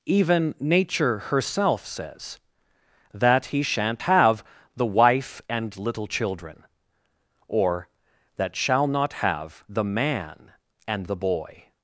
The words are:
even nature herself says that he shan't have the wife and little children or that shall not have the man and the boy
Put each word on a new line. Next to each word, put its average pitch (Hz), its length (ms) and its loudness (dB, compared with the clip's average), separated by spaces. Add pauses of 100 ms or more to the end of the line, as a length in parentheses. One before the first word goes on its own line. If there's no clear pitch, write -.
even 170 540 2
nature 151 600 0
herself 139 680 -2
says - 540 -12 (720)
that 123 340 4
he 143 160 -2
shan't 113 420 -2
have 123 440 4 (340)
the 123 100 0
wife 120 640 2
and 113 280 -6
little 107 300 -6
children 90 580 -6 (840)
or 90 420 0 (480)
that 95 200 -4
shall 135 300 0
not 143 280 -2
have 78 540 -4
the 104 160 -2
man 101 680 -4 (380)
and 98 180 -4
the 95 100 -4
boy 90 480 -4 (180)